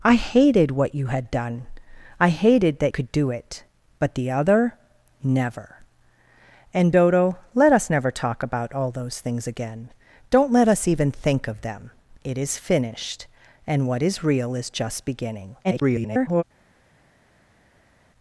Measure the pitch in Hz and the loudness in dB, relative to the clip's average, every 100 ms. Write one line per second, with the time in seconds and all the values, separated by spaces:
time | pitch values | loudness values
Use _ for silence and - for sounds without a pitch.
0 | 220 240 - 240 285 220 151 135 135 147 | 4 2 4 4 6 4 2 2 -2 -2
1 | 127 131 120 127 120 117 123 - - - | -4 -4 -4 -6 -6 -10 -12 -16 -18 -20
2 | - - 175 156 220 254 180 135 139 - | -20 0 2 4 4 4 2 2 -2 -2
3 | 127 151 139 120 - - _ _ _ _ | -4 -2 -2 -4 -10 -18 _ _ _ _
4 | 143 - 127 131 156 214 240 - _ _ | -4 -2 -2 0 2 4 2 -4 _ _
5 | _ _ 135 131 123 107 104 - - _ | _ _ 0 0 0 -6 -18 -20 -20 _
6 | _ _ _ _ _ _ _ 185 175 180 | _ _ _ _ _ _ _ 0 4 6
7 | 175 180 185 185 - 240 302 247 - 151 | 4 4 2 -2 -6 2 4 4 2 0
8 | 127 - 123 113 127 123 117 139 131 123 | 0 -2 -4 -4 -6 -4 -6 -4 -6 -6
9 | 123 - 127 120 120 113 113 113 123 - | -10 -8 -6 -6 -6 -8 -10 -10 -18 -20
10 | _ _ _ 254 277 240 226 202 - 165 | _ _ _ 2 4 4 4 2 0 0
11 | 143 - 151 135 - 107 117 101 117 _ | 0 0 0 0 -4 -8 -10 -10 -16 _
12 | _ - 139 127 139 - - 170 117 107 | _ -16 -10 -6 -6 -8 0 0 0 -8
13 | - - - _ - _ - 147 127 123 | -12 -14 -18 _ -20 _ -4 -2 0 0
14 | 160 190 156 135 120 127 120 - 113 - | -2 -2 0 0 -2 -6 -8 -6 -6 -6
15 | - 123 117 110 95 123 190 131 139 117 | -8 -8 -8 -10 -16 -6 -4 0 0 0
16 | 107 233 254 175 - _ _ _ _ _ | -2 -2 0 -2 -2 _ _ _ _ _
17 | _ _ _ _ _ _ _ _ _ _ | _ _ _ _ _ _ _ _ _ _
18 | _ _ | _ _